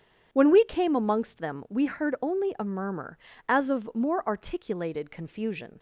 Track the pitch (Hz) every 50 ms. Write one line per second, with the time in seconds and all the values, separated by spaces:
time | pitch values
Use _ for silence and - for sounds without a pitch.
0 | _ _ _ _ _ _ _ 262 277 294 339 415 453 - - 320 370 339 294 247
1 | 214 214 214 220 226 - - - 170 151 139 143 - - 202 247 285 269 - -
2 | 311 294 269 - - 302 359 392 403 392 - - 208 202 190 190 190 196 196 160
3 | 131 - - _ - - - - _ - 247 277 277 262 269 247 208 220 - 226
4 | 240 294 339 381 - - 208 - - - - 349 - - 202 175 170 165 156 147
5 | 147 147 - - 165 156 - 208 220 226 196 151 120 - 92 -